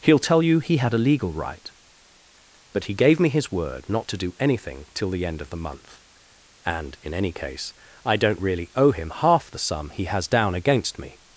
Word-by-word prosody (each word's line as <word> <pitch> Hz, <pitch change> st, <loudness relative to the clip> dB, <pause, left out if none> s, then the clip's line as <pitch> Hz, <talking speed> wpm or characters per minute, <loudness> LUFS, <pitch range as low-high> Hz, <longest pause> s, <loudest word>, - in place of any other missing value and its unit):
He'll 155 Hz, -2 st, +7 dB
tell 165 Hz, +2 st, +4 dB
you 165 Hz, 0 st, +5 dB
he 165 Hz, +2 st, +1 dB
had 120 Hz, -3 st, 0 dB
a -, -, +3 dB
legal 120 Hz, -6 st, +2 dB
right. 80 Hz, 0 st, -9 dB, 1.0 s
But -, -, -2 dB
he 100 Hz, -, -5 dB
gave 155 Hz, -, +6 dB
me 170 Hz, -3 st, +5 dB
his 150 Hz, -2 st, -1 dB
word 85 Hz, -4 st, -5 dB
not 110 Hz, +3 st, -2 dB
to 105 Hz, -, -4 dB
do 90 Hz, -1 st, -5 dB
anything 120 Hz, -, -1 dB
till 105 Hz, -3 st, -3 dB
the 90 Hz, -1 st, -3 dB
end 80 Hz, -3 st, -6 dB
of -, -, -12 dB
the 85 Hz, -, -8 dB
month. 80 Hz, -4 st, -12 dB, 0.7 s
And, 80 Hz, -6 st, -5 dB
in 75 Hz, -, -8 dB
any 95 Hz, +1 st, -2 dB
case, 65 Hz, -4 st, -8 dB, 0.3 s
I -, -, +3 dB
don't 105 Hz, -4 st, +2 dB
really 90 Hz, -3 st, -3 dB
owe 140 Hz, +2 st, +7 dB
him 80 Hz, -9 st, -7 dB
half 165 Hz, +1 st, +3 dB
the -, -, -12 dB
sum 75 Hz, -1 st, -3 dB
he 95 Hz, -, -5 dB
has 90 Hz, -1 st, -2 dB
down 110 Hz, -5 st, +2 dB
against 105 Hz, +3 st, +1 dB
me. -, -, -14 dB
100 Hz, 215 wpm, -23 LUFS, 85-140 Hz, 1.0 s, He'll